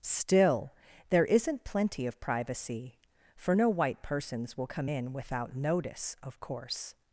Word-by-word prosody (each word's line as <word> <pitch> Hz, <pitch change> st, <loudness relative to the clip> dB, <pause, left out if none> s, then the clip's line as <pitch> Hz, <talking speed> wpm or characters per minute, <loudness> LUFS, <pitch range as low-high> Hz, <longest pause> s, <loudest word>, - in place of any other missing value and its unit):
Still, 185 Hz, -7 st, +4 dB, 0.4 s
there 175 Hz, -3 st, +7 dB
isn't 240 Hz, +5 st, +3 dB
plenty 200 Hz, -, -1 dB
of 120 Hz, -, -5 dB
privacy, 120 Hz, 0 st, -4 dB, 0.4 s
for 180 Hz, -, +1 dB
no 230 Hz, +5 st, +6 dB
white 175 Hz, -7 st, +1 dB
persons 125 Hz, -5 st, -5 dB
will 130 Hz, -1 st, -4 dB
come 145 Hz, +2 st, -4 dB
in 130 Hz, -3 st, -3 dB
without 130 Hz, -2 st, -6 dB
notice, 160 Hz, +6 st, -2 dB
of -, -, -13 dB
course. -, -, -6 dB
140 Hz, 145 wpm, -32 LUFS, 125-185 Hz, 0.4 s, there